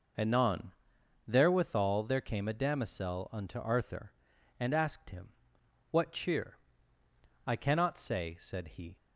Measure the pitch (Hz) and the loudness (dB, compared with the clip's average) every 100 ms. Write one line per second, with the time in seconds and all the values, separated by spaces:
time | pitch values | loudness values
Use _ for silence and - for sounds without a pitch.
0 | _ - 110 123 120 87 95 _ _ _ | _ -4 2 4 2 0 -6 _ _ _
1 | _ _ - 123 160 185 170 107 98 101 | _ _ 2 4 6 4 2 2 2 2
2 | 110 131 - 104 101 110 139 147 113 - | 2 -2 0 -2 -2 -2 -2 0 -4 -4
3 | 92 90 - 110 98 120 113 123 - - | -4 -4 -6 -6 -6 -6 0 0 0 -10
4 | 107 _ _ _ _ _ 123 151 156 - | -10 _ _ _ _ _ 0 2 0 -4
5 | - 90 98 _ _ _ _ _ _ 160 | -12 -12 -14 _ _ _ _ _ _ 2
6 | - - - 147 95 - _ _ _ _ | 2 -4 0 -2 -2 -12 _ _ _ _
7 | _ _ - _ - 117 139 156 175 - | _ _ -20 _ -4 0 2 4 2 0
8 | - 104 85 85 - 95 82 - 85 87 | -2 -2 -2 -6 -8 -8 -8 -10 -12 -14
9 | _ | _